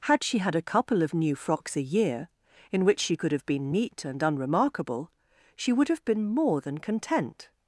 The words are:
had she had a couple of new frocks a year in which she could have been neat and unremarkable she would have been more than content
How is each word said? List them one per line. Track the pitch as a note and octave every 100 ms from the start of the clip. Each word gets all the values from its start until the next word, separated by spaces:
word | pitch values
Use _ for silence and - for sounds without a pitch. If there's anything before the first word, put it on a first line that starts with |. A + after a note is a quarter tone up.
had | - D4
she | - A#3
had | F#3
a | D#3+
couple | - G#3+ - G#3
of | D#3
new | E3+ D#3
frocks | C#3 - D#3+ - D3
a |
year | C3 F#3+ G3+ A#2+ D#3 _ _ - -
in | F#3+
which | F#3 -
she | -
could | E3 D#3+
have | D3
been | - C#3+ C#3
neat | F3+ A#3 -
and | C#3+ C3+
unremarkable | D#3 C#3+ C3 E3+ C#4 - D#3+ A#2+ D#3+ _ _ _ _ -
she | -
would | A#3+ C#4+
have | E4
been | - A3
more | G#3 A#3+ D4+ D3+
than | C#3+ D3
content | - A3 - D#4+ C3+ - - _